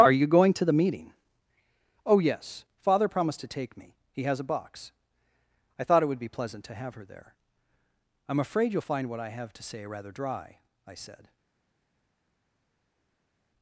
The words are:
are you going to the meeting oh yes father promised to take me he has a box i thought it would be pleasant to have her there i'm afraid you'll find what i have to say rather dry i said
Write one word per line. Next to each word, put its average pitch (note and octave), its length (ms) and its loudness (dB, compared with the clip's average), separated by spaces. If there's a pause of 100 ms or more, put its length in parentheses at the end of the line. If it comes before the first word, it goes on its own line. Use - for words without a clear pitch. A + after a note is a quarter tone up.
are C3+ 100 8
you C3+ 140 4
going F3 280 6
to F3+ 120 0
the D#3+ 80 4
meeting D#3+ 400 0 (920)
oh G#3+ 100 8
yes - 480 -2 (140)
father G3+ 280 2
promised E3 340 -2
to B2+ 60 -12
take C3 300 -10
me - 200 -20 (140)
he C3+ 120 -8
has C3+ 160 -2
a C3+ 100 -8
box - 420 -8 (840)
i C3+ 60 -8
thought E3 180 4
it D#3 60 0
would C#3 100 -4
be A#2+ 100 -8
pleasant A2 380 -10
to A#2 100 -14
have B2 200 -10
her G#2+ 100 -16
there F#2 300 -20 (920)
i'm C#3 120 0
afraid G#3+ 340 0
you'll F3 80 0
find C3+ 300 -4
what A#2 100 -10
i A2+ 120 -10
have A#2 240 -12
to - 80 -18
say G#2+ 220 -12
rather G2+ 280 -12
dry B2+ 480 -10 (260)
i F#2+ 80 -20
said - 360 -20 (2250)